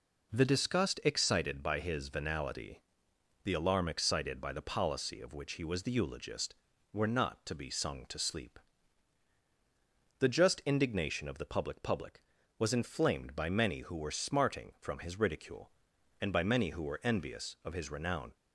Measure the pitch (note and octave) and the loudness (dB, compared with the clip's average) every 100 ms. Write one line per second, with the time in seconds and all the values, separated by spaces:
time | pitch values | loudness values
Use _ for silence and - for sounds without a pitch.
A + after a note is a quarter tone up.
0 | _ _ _ A2 C3+ C3+ - F3+ F#3+ - | _ _ _ 4 6 6 4 2 2 2
1 | D3+ - - F#2+ C#2 C#2 D2+ D2+ E2+ D2+ | 0 2 4 4 2 -2 0 0 0 -4
2 | C#2 D2 D2 D#2 C#2 A#1+ G1+ - _ _ | -2 -4 -2 0 -2 -4 -10 -16 _ _
3 | _ _ _ _ G#2 E2 E2+ F#2+ E2+ - | _ _ _ _ 0 2 4 4 2 0
4 | - E2 C#2 C2 C2 C#2 - A2+ F2 C#2+ | 0 0 -2 -6 -6 -6 -4 0 2 2
5 | - - - - - - D#2+ F2+ B2 B2 | -6 -8 -10 -10 -8 -6 -4 -2 0 0
6 | D#2 A#1+ - A#1 - - _ _ _ G2+ | 0 -4 -10 -6 -8 -8 _ _ _ 0
7 | G#2+ B2 G2 - - D#2 C2+ - D#2 C#2 | 2 2 0 -4 -10 -8 -6 -4 -4 -6
8 | A#1+ - - D#2+ A#1+ - _ _ _ _ | -10 -6 -4 -4 -10 -18 _ _ _ _
9 | _ _ _ _ _ _ _ _ _ _ | _ _ _ _ _ _ _ _ _ _
10 | _ _ C3 B2 F#3 - - C#3 C3+ G2 | _ _ 2 6 4 4 0 2 2 2
11 | D2+ - C#2+ C#2 - G2+ D2+ - - F2+ | 0 -2 -6 -6 -2 -2 -2 -6 -2 -2
12 | - - _ _ _ _ A2 A#2+ A2+ - | -2 -16 _ _ _ _ 2 2 0 2
13 | D#3 D2+ B1+ D2 D#2 G2 A2+ C#2 - E2 | 2 2 -4 -4 0 2 2 0 -6 -6
14 | D2+ - - C#3+ C3 - G#1 _ - C#2+ | -4 -4 0 2 2 0 -12 _ -8 -6
15 | D#2+ F#2+ G#2 D2+ - - - _ _ _ | -6 2 2 2 -8 -12 -14 _ _ _
16 | _ _ G2+ F2 F#2 B2 F2 E2 D2 D2 | _ _ 2 4 4 4 2 -2 -4 -2
17 | B2 G#2+ C#2 A#1 - - - F2 D2 D2 | 0 0 -2 -8 -10 -8 -6 -6 -4 -4
18 | F2 E2+ A#1+ - _ | -2 -2 -4 -16 _